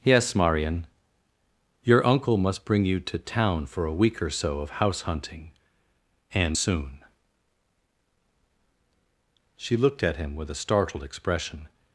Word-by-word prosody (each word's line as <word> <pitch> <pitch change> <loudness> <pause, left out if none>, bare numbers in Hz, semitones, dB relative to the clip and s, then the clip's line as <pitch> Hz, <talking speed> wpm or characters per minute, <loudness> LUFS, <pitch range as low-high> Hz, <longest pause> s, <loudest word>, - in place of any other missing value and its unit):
Yes, 125 -2 +6
Marian, 85 -3 +1 1.0
your 120 +1 +6
uncle 125 -2 +4
must 95 0 -1
bring 105 -2 +3
you 95 0 +1
to - - -5
town 95 -10 -1
for 85 +2 -4
a 80 - -4
week 110 +6 +2
or - - -1
so 70 0 -2
of 75 - -8
house 100 -4 0
hunting, 80 0 -8 0.8
and 80 -4 +2
soon." 75 -6 -1 2.5
She 120 - -1
looked 140 +3 +2
at 85 -2 +1
him 75 -4 -8
with 80 -1 -9
a - - -7
startled - - 0
expression. 75 -1 -5
90 Hz, 135 wpm, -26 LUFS, 80-115 Hz, 2.5 s, Yes